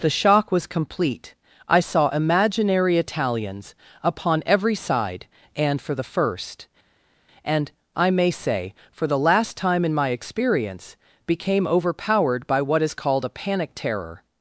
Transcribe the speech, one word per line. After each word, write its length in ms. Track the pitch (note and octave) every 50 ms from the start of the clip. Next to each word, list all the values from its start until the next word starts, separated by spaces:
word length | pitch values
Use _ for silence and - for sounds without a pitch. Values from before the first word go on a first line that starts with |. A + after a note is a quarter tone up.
The 80 | - D#3
shock 420 | - - - G3+ G3+ G#3+ G#3 -
was 160 | F#3 F3+ -
complete. 680 | - - E3+ D#3 - - - F3+ C#3+ A2+ - - - - _ _ _ _ _ -
I 140 | - D#3 F3+
saw 260 | E3+ - - E3+ D3+
imaginary 880 | C#3 - D3+ D#3 D#3+ E3+ F#3 G#3 A3+ G3 A3+ G#3+ G3+ F#3+ F#3 F#3 F3+ F3
Italians 800 | E3+ E3+ - - D#3+ C#3 B2+ A#2+ A2+ G#2+ G2 F#2+ G2+ G2+ - - _ - - - -
upon 420 | - E3 - - - F3 D#3+ D#3+ -
every 300 | - F#3+ G3 G3 A3+ A3
side; 520 | - - - C#3+ A#2+ G#2+ F#2+ F2+ F#2 - _ _ _ - _ _
and 240 | - D3+ C#3+ C#3+ C#3
for 120 | - - C#3+
the 120 | A#2+ B2+
first, 600 | - - F#3 D3+ A#2 F#2 F2+ - - - - - _ _ _ _ _ _ _ _ _ _ _ _ _ _ -
and, 300 | _ - D#3 D3+ D3 - _ _ _ _ _
I 140 | - F3 F#3
may 200 | F#3 F3+ F3+ F3+
say, 420 | - - - C#3 A2+ F#2+ F2+ F#2+ - - - _
for 160 | _ - E3 C#3+
the 100 | C#3+ C3+
last 380 | C#3 E3 F3 G#3+ A#3 - -
time 280 | - - F#3 F3+ F3 F3
in 80 | E3
my 180 | D#3 D3+ C#3 C3
experience, 840 | B2 A#2+ - - - A3 B3 B3+ G#3 C#3+ A2 G2+ F#2 F2+ - - - _ _ _ _ _ _
became 400 | - E3+ E3 - F#3+ G3 G3 F#3
overpowered 800 | - E3+ F3+ D#3+ F3 E3 - - - A3 G#3+ F3 C3 B2 B2 -
by 140 | - C3+ C3+
what 200 | C#3+ C#3 D#3 D#3
is 140 | D#3 D3+ -
called 300 | - - D3 C3+ C3+ B2+
a 100 | B2 _
panic 360 | - - G3 G3 F#3+ E3 - _
terror. 480 | - - C3 A2 G2+ F2 D#2+ E2+ - _ _ _ _